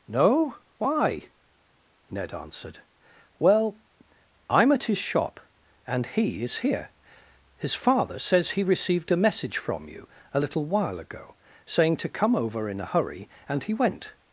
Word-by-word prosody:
"No. 310 -6 +3 0.2
Why?" 305 +2 0 0.8
Ned - - -7
answered. - - -11 0.6
"Well, 215 0 +4 0.7
I'm 280 - +7
at 275 -2 +2
his 215 -4 +1
shop, - - -1 0.5
and 125 0 -2
he 215 - -1
is 120 - -3
here. 270 +4 -2 0.6
His - - -1
father 255 +1 +2
says 180 -2 +2
he 200 - 0
received 180 -2 +1
a 175 - +5
message 215 +4 +1
from 75 - -5
you 75 - -16 0.2
a 140 - +2
little 145 +2 -1
while 185 - -1
ago, 80 - -15 0.3
saying 165 -1 +3
to - - -5
come 220 +4 +2
over 110 - -3
in 100 -1 -6
a 95 - -6
hurry, - - -2 0.2
and 140 0 -2
he 215 - -3
went. 265 - -1
190 Hz, 150 wpm, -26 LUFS, 140-225 Hz, 0.8 s, I'm